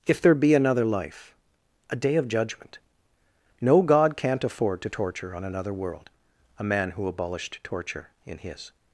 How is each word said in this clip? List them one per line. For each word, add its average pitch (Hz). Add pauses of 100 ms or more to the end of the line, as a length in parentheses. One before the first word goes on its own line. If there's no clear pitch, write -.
If -
there 165
be 147
another 131
life, 98 (540)
a -
day 139
of 147
judgment, 110 (800)
no 139
God 151
can't 127
afford 104
to 107
torture 92
on 90
another 95
world 90 (480)
a 107
man 101
who 95
abolished 87
torture - (160)
in 82
his. - (220)